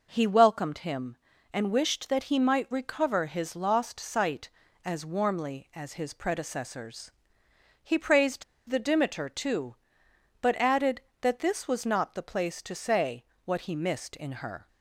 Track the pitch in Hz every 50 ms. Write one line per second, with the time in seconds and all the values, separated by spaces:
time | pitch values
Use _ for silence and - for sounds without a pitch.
0 | _ _ - 226 226 208 190 220 233 220 214 - 196 151 147 - - 175 143 131
1 | 127 123 117 _ _ _ _ _ _ _ - 208 208 196 202 254 311 302 - -
2 | - - 269 269 - - 294 269 254 254 269 269 233 _ 247 262 262 - - -
3 | 311 285 226 185 160 151 160 175 165 160 - 170 185 196 214 233 240 - - -
4 | - - - 233 202 170 143 - - - _ _ _ _ _ _ _ 185 170 156
5 | 151 156 165 196 208 208 190 170 156 143 135 135 - _ - 165 147 143 - -
6 | 160 139 - _ - 190 170 170 151 - - 147 123 - - 135 113 113 117 -
7 | - - _ _ _ _ _ _ _ _ _ _ _ _ _ _ _ - 330 320
8 | - - 311 285 277 269 262 - - _ _ _ _ 240 247 262 220 277 311 320
9 | 285 190 - - 147 135 _ - - 277 247 165 131 120 117 _ _ _ _ _
10 | _ _ _ _ _ _ _ _ - 247 240 - 240 254 269 277 285 269 247 254
11 | _ _ _ _ - 247 247 _ - 339 415 - - - 254 233 - 226 214 196
12 | 160 - _ 190 175 - - 202 180 170 - - - - 185 - - - 226 196
13 | 156 131 120 123 _ _ _ _ _ - 180 175 - - 175 151 165 180 156 -
14 | - - - - 151 139 131 - - 113 98 82 - _ _ _